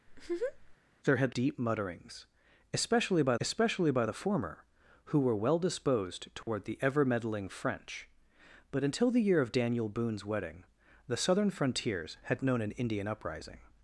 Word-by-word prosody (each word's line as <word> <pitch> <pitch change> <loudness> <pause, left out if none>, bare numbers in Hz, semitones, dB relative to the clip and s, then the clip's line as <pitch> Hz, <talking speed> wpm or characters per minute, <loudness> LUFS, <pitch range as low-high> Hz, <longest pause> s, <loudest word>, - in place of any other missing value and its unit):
There 140 -3 +6
had 130 -1 +1
deep 130 +4 0
mutterings, 110 - -4 0.5
especially 210 -8 +3
by 130 -4 +3
especially 215 -9 +2
by 125 -4 +2
the 110 - -1
former, - - -3 0.4
who 150 - +2
were 130 -4 +3
well 115 +11 +3
disposed 135 - -1
toward 105 -3 -5
the 110 - -6
ever 135 +2 +4
meddling 115 -6 -1
French; - - -6 0.6
but 135 0 -1
until 235 - +3
the 245 -1 +4
year 190 -6 +5
of 125 -6 0
Daniel 120 -1 +1
Boone's 110 -1 -3
wedding 100 -5 -5 0.5
the 120 - -1
southern 195 - +3
frontiers 145 -10 -2
had 125 +1 -2
known 130 -3 +2
an 105 -1 -3
Indian 110 -5 -3
uprising. 110 -1 -7
125 Hz, 150 wpm, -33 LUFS, 110-150 Hz, 0.6 s, There